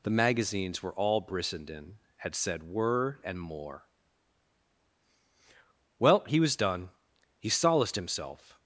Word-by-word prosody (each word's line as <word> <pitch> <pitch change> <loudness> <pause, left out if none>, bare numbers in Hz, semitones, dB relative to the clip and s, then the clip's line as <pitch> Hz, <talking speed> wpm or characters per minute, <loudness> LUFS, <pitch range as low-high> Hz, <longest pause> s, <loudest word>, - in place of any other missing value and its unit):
The - - -4
magazines 110 -6 +1
were 90 -1 -7
all 105 +2 +1
Brissenden 85 -1 -7 0.2
had - - -7
said 80 -1 -2
were 120 - -1
and 95 -1 -7
more. 75 -4 -12 2.1
Well, - - +7
he 155 - +3
was 155 -4 +4
done, 90 -3 -1 0.5
he 110 - -6
solaced 165 +6 +4
himself. 90 -4 -6
95 Hz, 120 wpm, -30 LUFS, 85-115 Hz, 2.1 s, Well